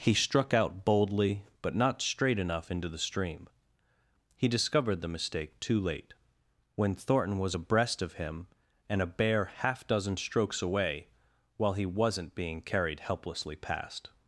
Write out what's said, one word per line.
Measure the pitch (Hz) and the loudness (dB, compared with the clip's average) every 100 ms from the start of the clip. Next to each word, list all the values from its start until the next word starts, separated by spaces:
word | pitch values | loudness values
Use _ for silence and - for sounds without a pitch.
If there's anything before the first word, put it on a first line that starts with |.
He | - | 4
struck | 107 - 139 135 | 4 4 2 4
out | 117 92 92 | 2 2 0
boldly, | 110 104 101 101 101 101 - _ | 4 4 4 2 2 0 -8 _
but | 90 | -4
not | 82 127 127 | 2 0 0
straight | - - 131 110 | -4 0 2 2
enough | 87 82 - | 0 -2 -2
into | 90 85 | -4 -4
the | 80 | -6
stream. | - 98 90 76 - _ _ _ _ _ _ _ _ | -4 -2 -4 -6 -16 _ _ _ _ _ _ _ _
He | _ 127 | _ 0
discovered | 117 - 151 120 92 | 2 2 2 2 -2
the | 85 | -2
mistake | 82 - 85 78 _ | -6 -4 -4 -6 _
too | - 110 | 0 2
late, | 92 76 - - _ _ _ _ _ | 2 -4 -10 -20 _ _ _ _ _
when | - 104 | 0 0
Thornton | 95 - 135 92 98 | 0 2 2 2 0
was | 95 | 0
abreast | 87 85 110 120 - | -2 2 2 2 -2
of | 90 | -6
him | - 80 80 92 _ _ _ - | -4 -6 -6 -12 _ _ _ -2
and | 101 | 0
a | 90 | 0
bare | - 110 110 92 | 0 2 2 0
half | - 127 127 - | -2 -4 -4 -2
dozen | 110 98 | 0 0
strokes | 92 - 120 104 - | -4 -2 0 0 -2
away | 90 101 90 73 - _ _ _ _ - | -2 0 0 -4 -10 _ _ _ _ -2
while | 104 | 0
he | 98 | 0
wasn't | 95 95 113 95 82 | -2 2 0 0 -8
being | - 85 80 | -6 -6 -6
carried | - 101 85 76 | -2 0 0 -4
helplessly | - 92 87 - 78 76 | -6 -6 -4 -8 -10 -10
past. | - 78 71 - - _ | -6 -6 -6 -14 -18 _